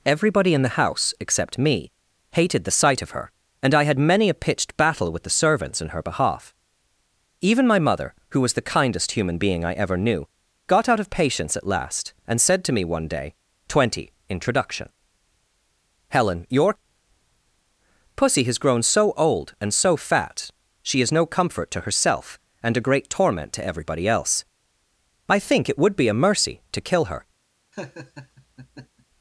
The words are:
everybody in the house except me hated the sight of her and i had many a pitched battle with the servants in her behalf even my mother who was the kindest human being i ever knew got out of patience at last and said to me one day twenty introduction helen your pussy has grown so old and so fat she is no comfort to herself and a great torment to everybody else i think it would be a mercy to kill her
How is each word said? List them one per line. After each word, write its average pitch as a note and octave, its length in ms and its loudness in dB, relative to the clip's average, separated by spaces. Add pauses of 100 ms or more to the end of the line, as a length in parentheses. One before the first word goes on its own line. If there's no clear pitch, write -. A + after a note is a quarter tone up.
everybody F3+ 500 2
in C3+ 80 2
the B2+ 180 0
house - 380 0
except - 400 -4
me B2+ 320 0 (400)
hated E3 320 0
the - 140 -2
sight C#3+ 260 2
of - 80 -14
her - 200 -10 (300)
and C3+ 140 4
i D3 80 4
had D3 160 2
many F#3 300 4
a D#3+ 40 0
pitched - 420 -4
battle D3+ 360 0
with E2 100 -6
the - 160 -4
servants C#3 420 0
in D#2+ 100 -8
her D#2+ 120 -8
behalf - 540 -4 (840)
even A#3 280 4
my G#3+ 100 4
mother G#2+ 380 0 (140)
who C#3 120 0
was B2 120 0
the - 200 -6
kindest B2 380 0
human F2+ 260 -2
being F2 260 0
i E2+ 100 -2
ever F#2 240 -2
knew F#2 300 0 (380)
got A3 240 2
out A#3 100 4
of G3+ 120 -8
patience B2+ 440 -2
at - 120 -8
last D#2+ 460 -4 (140)
and A#2 140 0
said F#3 220 2
to - 80 -2
me A2 120 0
one E2 240 -4
day D2+ 280 -8 (320)
twenty - 440 0 (160)
introduction - 640 -4 (1200)
helen F#2 400 0
your D3+ 280 2 (1400)
pussy C4 280 2
has A#2+ 140 -2
grown B2 240 2
so G#3 320 2
old A#2 480 0
and G3+ 100 -2
so F3 260 2
fat - 520 -4 (320)
she - 200 0
is A#2 100 0
no D#3+ 160 2
comfort E3 420 -2
to F2+ 120 -6
herself - 580 -2 (240)
and A2+ 120 -2
a A#2+ 120 -2
great C3+ 240 0
torment G#2 440 0
to - 120 -8
everybody E2 420 -4
else - 380 0 (840)
i G3 120 2
think A3+ 280 0
it - 100 -4
would G3 180 2
be C3 100 2
a G#2+ 140 0
mercy - 400 0 (100)
to - 100 -8
kill E3+ 240 0
her E2 200 -10 (2000)